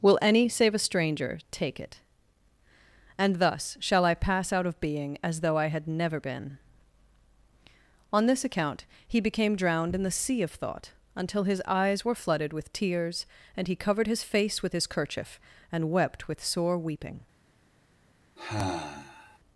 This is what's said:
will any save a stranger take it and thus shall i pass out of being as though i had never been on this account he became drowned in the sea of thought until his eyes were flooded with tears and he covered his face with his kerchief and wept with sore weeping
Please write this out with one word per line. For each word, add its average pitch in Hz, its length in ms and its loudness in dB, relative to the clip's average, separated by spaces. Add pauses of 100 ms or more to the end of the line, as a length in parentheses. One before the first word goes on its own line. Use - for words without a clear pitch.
will 196 200 8
any 226 280 6
save 220 240 4
a 214 60 0
stranger 156 600 0 (120)
take - 280 -6
it - 200 -16 (1160)
and 196 200 2
thus - 420 0
shall 180 260 2
i 170 80 4
pass 190 400 0
out 180 120 0
of 170 140 -4
being 147 420 -4
as 160 200 -2
though 160 160 2
i 156 100 2
had 156 200 -2
never 160 320 0
been 135 380 -8 (1500)
on 214 140 4
this 262 180 4
account 160 420 -2 (220)
he 233 120 2
became 214 380 2
drowned 170 360 2
in 190 100 0
the 185 80 0
sea 247 300 -2
of 160 100 0
thought - 400 -10 (240)
until 202 280 -2
his 185 240 0
eyes 196 380 2
were 233 100 0
flooded 156 380 -2
with 156 200 -8
tears 175 520 -2 (320)
and 180 100 -4
he 180 80 -2
covered 208 320 0
his 220 160 -2
face 208 400 0
with 185 80 -2
his 170 160 -2
kerchief - 520 -6 (320)
and 160 200 -2
wept - 360 0
with - 160 -6
sore 175 340 0
weeping 160 440 -8 (2250)